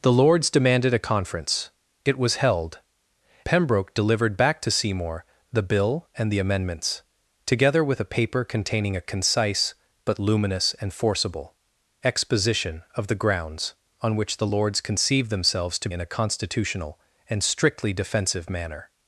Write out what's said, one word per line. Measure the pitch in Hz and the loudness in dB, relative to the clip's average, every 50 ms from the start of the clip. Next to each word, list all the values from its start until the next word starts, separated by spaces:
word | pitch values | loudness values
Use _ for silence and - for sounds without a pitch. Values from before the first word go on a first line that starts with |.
| - | 4
The | 131 | 6
Lords | 123 123 135 151 170 170 151 - | 6 8 8 6 6 4 2 2
demanded | - 143 131 127 127 123 123 131 120 | 2 4 4 6 4 4 2 2 0
a | 113 - | 0 0
conference. | - 110 101 92 - - 85 73 - - - - - _ _ _ _ _ _ _ | 0 0 0 0 -4 -6 -8 -4 -4 -4 -4 -6 -10 _ _ _ _ _ _ _
It | 127 135 | -2 0
was | 131 127 117 - | 2 0 0 0
held; | - 139 127 101 85 82 82 - - _ _ _ _ _ _ _ _ _ _ _ _ _ | 2 2 2 2 2 -2 -6 -10 -16 _ _ _ _ _ _ _ _ _ _ _ _ _
Pembroke | - 165 175 175 135 117 98 95 - _ | 0 2 2 4 4 2 0 0 -2 _
delivered | - 104 107 113 107 117 110 101 | 0 2 2 2 2 2 -2 2
back | - 123 143 156 - | 2 2 2 2 0
to | - - | -2 -2
Seymour | - - - 107 95 92 87 82 80 82 - _ _ _ _ _ | -2 0 0 -2 -2 -2 -4 -6 -6 -8 -12 _ _ _ _ _
the | - 113 | -2 -2
bill | 98 90 107 101 98 110 135 170 - _ _ - | 0 2 2 2 2 2 0 -2 -6 _ _ -4
and | 113 107 | -2 0
the | 104 101 | 0 0
amendments, | 95 95 98 95 92 90 85 80 - - - - _ _ _ _ _ _ _ _ _ | 2 0 0 0 0 -4 -6 -4 -6 -6 -6 -6 _ _ _ _ _ _ _ _ _
together | - 131 117 135 139 139 165 156 | -2 2 4 4 4 4 4 2
with | 139 131 - | 2 0 -2
a | 107 - - | -2 -2 0
paper | - 117 107 - 127 | 0 0 0 0 -4
containing | 120 - - 110 98 - 113 110 104 101 95 | -4 -2 -2 -4 -2 0 -2 0 0 0 -2
a | 90 - | -4 -6
concise, | - - 98 90 - - 123 110 104 98 - - - - _ _ _ _ _ _ | -6 -6 -2 -2 0 2 2 2 0 0 -2 -2 -4 -6 _ _ _ _ _ _
but | - 107 - | -2 -2 0
luminous | 98 104 110 107 104 98 95 92 - - - - | 2 2 2 2 2 0 0 0 -2 -2 -2 -4
and | 107 98 | -8 -8
forcible, | - - - 110 98 - - 101 90 80 69 - _ _ _ _ _ _ _ _ _ _ | -4 0 0 0 0 0 -2 -4 -6 -8 -12 -12 _ _ _ _ _ _ _ _ _ _
exposition | - 131 - - - _ 127 104 95 117 110 - - 85 80 82 - _ _ | -2 0 0 0 -2 _ 0 0 2 0 0 0 -4 -6 -8 -10 -16 _ _
of | - 104 | -8 -4
the | 98 117 | -4 -4
grounds | 95 - 107 98 87 82 80 80 - - - - _ _ _ _ _ | 0 0 0 0 0 -4 -8 -8 -8 -8 -10 -10 _ _ _ _ _
on | - 113 107 | -2 -2 0
which | 107 104 - - - | 0 -2 -4 -4 -4
the | 110 | -2
Lords | 101 104 104 104 104 101 - | 0 0 0 0 0 -2 -4
conceived | - - 107 - - - 135 135 127 107 | -4 -4 -4 -2 0 0 0 0 0 -2
themselves | 107 92 90 - - 92 87 87 - - | -4 0 0 0 0 0 -4 -4 -4 -4
to | - 98 | -4 -4
in | 92 87 | -4 -4
a | 87 - | -6 -6
constitutional | - - 113 104 - - - 92 - 120 104 - - 95 80 76 76 _ _ _ _ _ _ _ | -2 -2 -2 -2 -2 -4 -6 -4 -2 -2 -2 -2 -4 -6 -6 -8 -10 _ _ _ _ _ _ _
and | 110 101 | -4 -2
strictly | - - - - - 151 - - - 107 95 | -2 -2 0 2 2 2 2 0 -4 -2 -2
defensive | 98 95 - - 110 98 - - 92 85 - | -2 -4 -2 -2 -2 0 -2 -4 -6 -6 -6
manner. | 92 87 85 80 76 78 - _ _ _ _ | -6 -6 -6 -8 -10 -12 -14 _ _ _ _